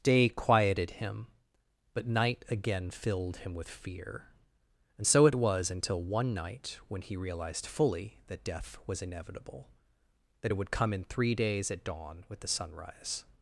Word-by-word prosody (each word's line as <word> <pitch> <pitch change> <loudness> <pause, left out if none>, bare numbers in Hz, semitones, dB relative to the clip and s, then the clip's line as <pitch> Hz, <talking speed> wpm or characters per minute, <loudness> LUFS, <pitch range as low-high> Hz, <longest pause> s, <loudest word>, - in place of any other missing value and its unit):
Day 130 -3 +8
quieted 100 -7 +4
him, 110 +1 -7 0.7
but 120 - -4
night 115 +1 +2
again 100 -5 -2
filled 90 -3 -3
him 95 - -9
with 85 -1 -9
fear, 90 -1 -11 0.7
and 105 - -1
so 145 +6 +11
it 150 - +8
was 95 -8 +2
until 90 -1 -2
one 110 +7 0
night 95 +8 -7
when 95 -3 -7
he 100 - -8
realized 85 -3 -5
fully - - 0
that - - -11
death - - -8
was - - -5
inevitable, 90 -3 -11 0.7
that 110 -2 0
it 100 - +1
would 100 0 -4
come 110 -3 +1
in 95 -2 -4
three 120 +3 +1
days 105 -4 0
at - - -7
dawn 85 +3 -9
with - - -13
the - - -11
sunrise. - - -4
100 Hz, 165 wpm, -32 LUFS, 90-115 Hz, 0.7 s, so